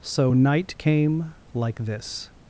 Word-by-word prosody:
So 135 -5 +1
night 140 +7 +3
came 155 +1 +1 0.2
like 115 -1 -3
this! 110 -2 -7
140 Hz, 120 wpm, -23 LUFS, 120-155 Hz, 0.2 s, night